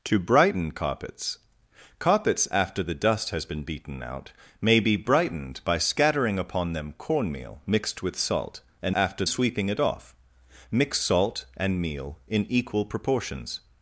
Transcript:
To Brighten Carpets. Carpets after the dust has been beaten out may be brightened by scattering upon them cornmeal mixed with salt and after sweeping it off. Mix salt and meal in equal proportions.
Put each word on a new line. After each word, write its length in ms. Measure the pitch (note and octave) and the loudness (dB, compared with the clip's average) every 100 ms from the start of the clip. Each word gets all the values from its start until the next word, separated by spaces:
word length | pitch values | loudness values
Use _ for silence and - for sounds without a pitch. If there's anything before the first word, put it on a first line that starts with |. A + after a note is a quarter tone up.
To 120 | - G#2+ | 2 0
Brighten 540 | F2 B2+ F#3 G2 E2 | 6 6 6 4 -4
Carpets. 680 | - D#2 C2 - - - - _ _ _ - - _ | -2 -4 -4 -10 -8 -10 -10 _ _ _ -20 -20 _
Carpets 480 | E3+ G#3 E3 - - | 2 4 2 0 0
after 300 | G2 F#2 - | 0 0 -2
the 140 | E2+ | -4
dust 340 | D#2 G#2+ A2+ - | 2 2 2 -2
has 160 | E2 | -6
been 160 | - D2+ | -4 -6
beaten 400 | D2 D2+ - C2+ | -6 -8 -8 -10
out 300 | B1 C2 - - - _ | -8 -10 -12 -20 -20 _
may 200 | A2 A2+ | 4 6
be 160 | G#2+ | 6
brightened 680 | G#2+ A#2 C#3+ C#3+ E2 C2+ B1+ | 2 4 2 2 -4 -8 -6
by 140 | - E2+ | -2 0
scattering 640 | - - D3+ D3 A#2 G2 | 0 2 2 2 0 0
upon 340 | F2 F#2+ F2 | -2 -2 -2
them 220 | E2 D2+ - | -4 -6 -12
cornmeal 640 | - D#3 G2+ C2+ A#1 A1 - | -4 -2 -2 -4 -10 -12 -2
mixed 340 | A2 - - | 0 -2 -4
with 160 | F#2 - | -6 -4
salt 440 | - F2+ - - _ _ | -2 -2 -2 -12 _ _
and 160 | F2+ | -2
after 300 | F#2+ F#2 - | 2 0 0
sweeping 460 | F#2 - B2 - G2 | -2 0 0 0 -2
it 100 | G#2 | 0
off. 340 | C3 - - _ _ _ _ - - | 0 -2 -12 _ _ _ _ -20 -2
Mix 300 | A2 C#3 - | 0 0 -2
salt 460 | - F2+ G#2 - - - | 2 2 2 -2 -14 -4
and 240 | G2 F#2 | -2 0
meal 380 | E2+ C#2+ C#2 D2+ _ | -2 -4 -8 -12 _
in 180 | G#2+ G2+ | -2 2
equal 340 | B2 A#2+ G#2 | -2 0 -2
proportions. 760 | G#2 A2 - C3 - C2 A#1 - _ _ | -2 -4 0 0 -2 -10 -10 -12 _ _